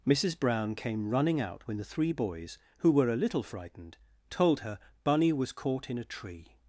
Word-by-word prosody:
Missus 140 +6 +3
Brown 115 -8 0
came 110 -1 -4
running 150 +5 +3
out 100 -10 -6
when 110 -2 -5
the 105 - -7
three 160 +1 -1
boys, 90 - -5 0.2
who 170 - +5
were 140 -5 +5
a 115 - 0
little 160 - 0
frightened, 85 -3 -14 0.3
told 170 -5 +3
her 105 -3 -9 0.2
Bunny 155 +3 +4
was 130 -4 -2
caught 135 0 -4
in 120 - -3
a 120 - -8
tree. 85 -8 -13
120 Hz, 195 wpm, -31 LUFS, 105-150 Hz, 0.3 s, who